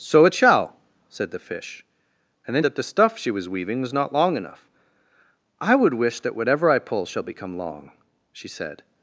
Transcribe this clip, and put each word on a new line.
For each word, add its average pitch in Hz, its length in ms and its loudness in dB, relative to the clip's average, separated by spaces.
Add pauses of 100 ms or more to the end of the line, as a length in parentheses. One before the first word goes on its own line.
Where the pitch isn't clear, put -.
"So 160 220 6
it 185 80 4
shall," 170 440 4 (320)
said 98 200 -6
the 90 80 -10
fish. - 480 -14 (640)
And 117 80 -6
then 151 80 2
that 143 140 0
the 127 80 -4
stuff 220 340 2
she 120 140 -4
was 95 160 -4
weaving 95 340 -4
was 123 100 -6
not 139 200 -2
long 156 240 2
enough. 90 280 -10 (960)
"I 214 140 2
would 226 200 4
wish 117 260 0
that - 160 -6
whatever 139 340 2
I 135 80 4
pull 104 260 -4
shall 95 200 -8
become 90 340 -10
long," 73 320 -10 (420)
she - 140 -18
said. - 380 -12 (180)